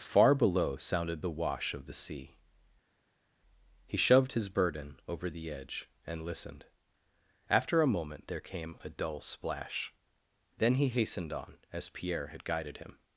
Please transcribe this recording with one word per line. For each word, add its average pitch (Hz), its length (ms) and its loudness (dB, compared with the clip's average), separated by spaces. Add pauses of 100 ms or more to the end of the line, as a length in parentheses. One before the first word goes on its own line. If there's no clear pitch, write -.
Far 113 320 6
below 90 440 4
sounded 85 440 0
the 87 100 -2
wash 76 440 -2
of 69 120 -10
the 71 80 -10
sea. 67 440 -4 (1500)
He - 120 -4
shoved 131 340 6
his 107 160 0
burden 76 480 -2 (140)
over 85 200 -4
the 80 220 -6
edge, - 380 -10 (180)
and 82 160 -6
listened. 73 440 -6 (840)
After 160 320 4
a 139 120 6
moment 76 360 -4
there 82 120 -4
came 82 400 -8
a 87 80 -8
dull 78 300 -4
splash. - 760 -4 (680)
Then 120 160 4
he 139 120 2
hastened 107 460 0
on, 73 240 -8 (160)
as 87 160 -4
Pierre 82 380 -4
had 76 180 -14
guided 80 320 -4
him. - 200 -14 (200)